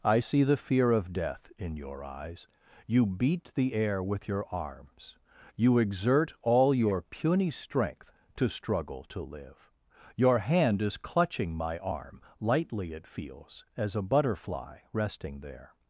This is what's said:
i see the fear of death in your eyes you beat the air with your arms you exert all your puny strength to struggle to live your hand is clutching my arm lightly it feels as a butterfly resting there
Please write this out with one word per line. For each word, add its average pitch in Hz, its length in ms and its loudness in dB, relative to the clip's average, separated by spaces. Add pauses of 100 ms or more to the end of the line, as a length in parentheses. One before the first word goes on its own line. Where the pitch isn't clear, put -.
i 113 160 6
see 139 260 4
the 139 120 6
fear 127 360 2
of 92 200 2
death 82 460 -4
in 82 180 -6
your 69 300 -10
eyes 71 420 -12 (400)
you 117 180 4
beat 120 500 0
the 131 200 0
air 104 300 0
with 101 240 -4
your 101 240 -4
arms 71 680 -10 (380)
you 120 240 4
exert 117 540 2 (100)
all 127 280 4
your 104 300 2
puny 180 480 0
strength - 640 -4 (240)
to 123 120 2
struggle 73 580 -4
to - 180 -10
live 69 480 -14 (440)
your 123 260 4
hand 113 420 2
is 104 160 -2
clutching 120 560 -2
my 82 240 -4
arm 92 420 -8 (200)
lightly 110 520 -2
it 78 140 -12
feels - 580 -14 (100)
as 104 220 -4
a 104 60 -2
butterfly 95 760 -2 (120)
resting 87 480 -6
there 65 320 -16 (180)